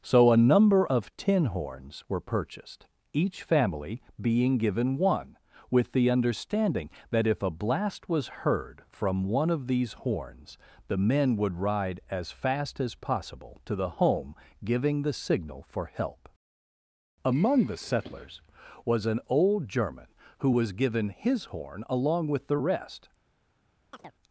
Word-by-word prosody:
So 120 -1 +8
a 115 - +6
number 190 - +7
of 125 -6 -1
tin 195 -4 +2
horns 70 - -7
were - - -2
purchased, - - -6 0.3
each 180 +6 -1
family 110 - 0 0.2
being 125 +2 +2
given 120 +4 0
one, 190 +3 0 0.3
with 125 -1 +3
the 125 -1 +4
understanding 125 - 0 0.2
that 115 -1 +2
if 110 -2 +1
a 95 - 0
blast 125 - -3
was 155 -6 0
heard - - -3
from 95 0 -2
one 135 - +1
of 145 -7 -2
these 125 -3 0
horns, - - -6 0.3
the - - -2
men 125 +6 +3
would 100 -4 -2
ride 100 -3 -1
as 90 -3 -5
fast 135 +2 -3
as 125 -4 -3
possible - - -6
to - - -3
the - - -2
home 70 +3 +1 0.3
giving 145 +6 0
the 150 -1 0
signal 75 - -3
for - - -6
help. - - -7 1.0
Among 210 - +4
the - - -6
settlers - - -5 0.4
was 115 -2 +1
an 110 0 +1
old 180 - +3
German 95 - -3 0.3
who 135 - +2
was 120 -5 +2
given 115 0 0
his 230 - -2
horn 105 +4 -10
along 150 +6 0
with 140 -2 -2
the 145 - +2
rest. - - -3
125 Hz, 145 wpm, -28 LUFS, 105-145 Hz, 1.0 s, So